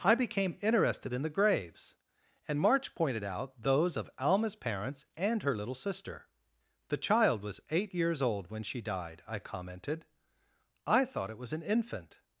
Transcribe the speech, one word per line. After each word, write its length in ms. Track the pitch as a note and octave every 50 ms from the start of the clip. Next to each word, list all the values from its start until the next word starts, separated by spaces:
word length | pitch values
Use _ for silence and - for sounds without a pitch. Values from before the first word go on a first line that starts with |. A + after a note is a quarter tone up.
| -
I 120 | F#3 A#3
became 420 | A3+ B3+ - - G3 G3 F#3 - -
interested 520 | G3+ G#3+ A#3 G#3+ D#3 A#2+ G#2+ - - B2+ A#2+
in 80 | B2+
the 80 | C#3+ D#3
graves, 640 | D3 G3 G3+ G#3+ F#3+ A#2+ F#2 E2+ - - - - - _ _ _ _ _ _ _ _ _ _
and 120 | - D3 D3
March 360 | E3 G#3 C4 C4+ C4+ - _
pointed 280 | - E3 C#3+ A#2+ A2 G2
out 380 | G2 F#2 F#2+ B2 C#3 _ B2
those 340 | G#2+ C3+ C3+ C#3+ E3+ F3+ D3+
of 140 | A#2 G2+ - _
Alma's 380 | - C3 D3 F3+ G#3 A3+ A3 -
parents 500 | _ - A#2+ G#2 G2 G2+ B2 C#3+ - - _ _
and 280 | - F3+ G#3+ A#3 G#3+ C#3
her 120 | C#3+ A#2+
little 200 | G#2 G#2 A2+ C3
sister. 520 | - - G3+ F#3 - - - E2 - - _ _ _ _ _ _ _ _ _ _ _ _
"The 100 | _ D3+
child 460 | - - - G#3 A#3 A3+ E3+ A#2+ G2+ G2+
was 160 | G#2 F#2+ - _ -
eight 240 | D3+ E3+ G#3+ F#3+ -
years 260 | F3 E3+ E3+ E3 C3+
old 300 | C#3 B2 G#2+ G2+ F2+ E2+
when 140 | A2 A2 A2
she 180 | - - B2
died," 400 | G2+ G#2+ G2 F#2 E2+ E2 E2 - -
I 100 | - A2+
commented. 720 | G#2 - - - F#2 F2+ F2+ F2+ F2+ - - D#3 E3+ - _ _ _ _ _ _ _ _ _ _ _ _ _ _ _ _
"I 180 | D3 F3 B3+ C4+
thought 240 | E3+ - A#2 G2 G2
it 80 | A2
was 160 | G#2 B2+ A2 D3+
an 80 | D#3+
infant." 580 | - G3 G#3 A#3 A3+ - - F#2 E2+ - - _ _ _ _ _